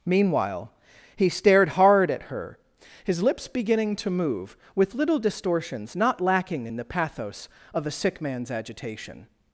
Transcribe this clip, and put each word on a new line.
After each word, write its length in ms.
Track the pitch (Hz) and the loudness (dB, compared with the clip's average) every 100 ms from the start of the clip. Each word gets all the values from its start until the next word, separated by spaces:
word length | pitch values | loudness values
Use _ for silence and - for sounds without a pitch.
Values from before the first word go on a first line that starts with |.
Meanwhile, 640 | - 185 196 143 98 92 110 _ _ - - | 2 2 4 2 -2 -6 -12 _ _ -20 -20
he 140 | - 185 | 0 0
stared 400 | - 208 196 175 | 4 6 6 4
hard 400 | 170 196 202 175 | 6 6 8 4
at 140 | 127 | 2
her, 340 | - 120 87 - _ _ - - | -6 -10 -10 -14 _ _ -20 -10
his 200 | - 170 | -4 0
lips 240 | 220 339 - | 0 0 -8
beginning 480 | 254 208 220 214 208 | -6 0 0 0 -4
to 120 | 196 | -4
move 480 | 180 160 104 95 - _ | -2 -2 -4 -8 -18 _
with 200 | - 190 | 0 0
little 240 | 240 302 302 | 0 -2 0
distortions 760 | 214 - 190 170 - 120 104 | -2 -2 -2 -2 -4 -10 -10
not 260 | 175 233 254 | -2 -2 0
lacking 460 | 185 185 180 160 117 | 0 0 -2 -8 -6
in 100 | 113 | -8
the 80 | |
pathos 640 | 117 180 165 - 107 - - _ - | -6 -4 -6 -6 -10 -12 -20 _ -8
of 120 | 165 147 | -6 -6
a 60 | |
sick 300 | - 196 180 | -4 -4 -4
man's 280 | 147 127 120 | -8 -6 -6
agitation. 760 | 117 110 113 123 156 - - 120 _ _ | -8 -8 -10 -10 -10 -14 -18 -20 _ _